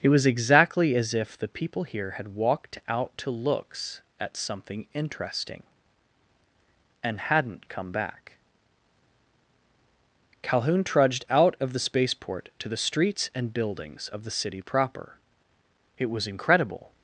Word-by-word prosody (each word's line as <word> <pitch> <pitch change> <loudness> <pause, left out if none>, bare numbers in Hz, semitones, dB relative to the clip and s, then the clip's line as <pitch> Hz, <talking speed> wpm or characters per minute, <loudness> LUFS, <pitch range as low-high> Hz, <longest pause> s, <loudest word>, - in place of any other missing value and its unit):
It 140 - +6
was 140 -1 +7
exactly 145 +5 +7
as 120 -1 +1
if 110 -2 -2
the 110 - -4
people 165 - -5
here 100 - -6
had 100 -1 -11
walked 110 +3 0
out 120 +3 -2
to - - -5
looks 130 +3 -3 0.2
at - - -6
something 105 0 -6
interesting, 150 0 -5 1.4
and 115 -4 -2
hadn't 125 - 0
come 95 -1 -8
back. 90 - -5 2.1
Calhoun 155 +10 +2
trudged 130 -8 +4
out 165 +7 +7
of 135 -1 -2
the 130 - -3
spaceport 130 +1 -1
to - - -7
the 115 +1 -5
streets 185 - +1
and 120 -3 -4
buildings 105 -10 -5
of 105 0 -10
the 110 - -9
city 95 -3 -3
proper. 135 +6 -2 0.8
It 125 -2 -1
was 110 -2 -2
incredible! 100 -2 +2
120 Hz, 135 wpm, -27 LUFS, 110-140 Hz, 2.1 s, was